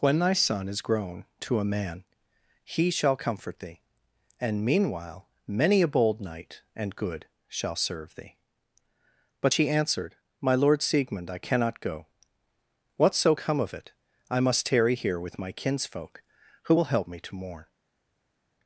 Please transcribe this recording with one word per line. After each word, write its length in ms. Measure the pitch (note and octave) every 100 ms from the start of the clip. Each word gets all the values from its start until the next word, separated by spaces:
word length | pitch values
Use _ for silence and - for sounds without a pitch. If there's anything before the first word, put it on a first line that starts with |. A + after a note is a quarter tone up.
When 160 | C#3 D3+
thy 160 | F3+
son 340 | F#3+ - G2+ G2
is 140 | G2+
grown 440 | - A2 F#2 F2+ - _
to 180 | - A#2
a 60 |
man 400 | G2+ G#2 F#2+ E2+ - _ _ _ _ _
he 240 | - - F3
shall 260 | - D3
comfort 440 | C3+ - G2+ - -
thee; 220 | F2 E2 _ _ _ _ _ _
and 260 | A#2+ G#2+
meanwhile 640 | A2 E3+ F3+ F2 E2+ F2 - _
many 380 | - G#2 E3 G3+
a 40 | E3
bold 320 | C3+ A2+ A2
knight 440 | F#2+ E2 - - _
and 200 | - G2+
good 320 | - G2 D#2+ - _ _
shall 280 | - F2+
serve 400 | - - E2 D#2
thee." 220 | - E2 _ _ _ _ _ _ _ _ _ _ _
But 120 | -
she 180 | - C#3+
answered, 460 | D3+ D3+ - E2+ _ _ _
"My 140 | C3+
lord 280 | C3 C#3+ D3
Siegmund, 460 | - D3+ B2+ G2 F2+
I 100 | F2+
cannot 420 | - B2 A#2 -
go. 260 | G2 D#2 - _ _ _ _ _ _ _ _ -
Whatso 380 | E3 - E3+
come 300 | D#3 - D3
of 100 | G2+
it, 200 | E2 - _ _ _ _
I 100 | B2+
must 260 | B2+ A#2+ -
tarry 300 | B2 A#2 B2
here 240 | G#2+ F2
with 180 | F2 -
my 140 | F#2+
kinsfolk, 720 | - C3+ C#3 - F2+ D#2 - _ _ _ _
who 120 | -
will 160 | E3 D3
help 180 | B2 F2+
me 120 | F2
to 160 | -
mourn." 300 | F#2+ F#2 E2 - _ _ _ _ _ _ _ _ _